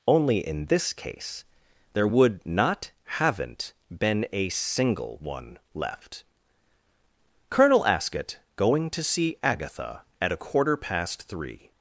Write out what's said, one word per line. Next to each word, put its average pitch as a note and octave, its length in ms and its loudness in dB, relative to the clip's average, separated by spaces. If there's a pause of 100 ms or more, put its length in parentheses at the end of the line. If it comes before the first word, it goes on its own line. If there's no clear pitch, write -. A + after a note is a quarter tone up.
Only C#3 380 4
in D2+ 200 -4
this E3+ 280 0
case - 520 -12 (480)
there G#2 140 2
would A2+ 400 6
not G#2 460 -2 (120)
haven't F#2+ 720 -4 (220)
been G#2+ 360 0
a G2 180 -2
single E2 680 -2
one C2+ 380 -10 (160)
left. - 500 -8 (1300)
Colonel C4 360 6
Ascot E2 520 -2 (180)
going D3 360 2
to E3 100 -4
see E3 420 -2
Agatha D2+ 600 -4 (180)
at F2+ 120 0
a - 40 -2
quarter C#3+ 400 0
past - 460 -6
three... C#2+ 480 -12 (100)